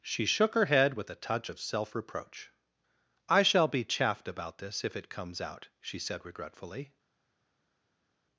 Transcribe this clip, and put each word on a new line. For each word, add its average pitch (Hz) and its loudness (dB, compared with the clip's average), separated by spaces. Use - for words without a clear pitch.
She - -2
shook 214 2
her 226 4
head 135 6
with 104 -6
a 90 -10
touch - -4
of 85 -10
self - -4
reproach. - -8
"I 185 8
shall 185 6
be 131 0
chaffed - 0
about 85 -8
this - -8
if 107 -4
it - -8
comes 87 -10
out," - -10
she - -10
said 87 -8
regretfully. 90 -12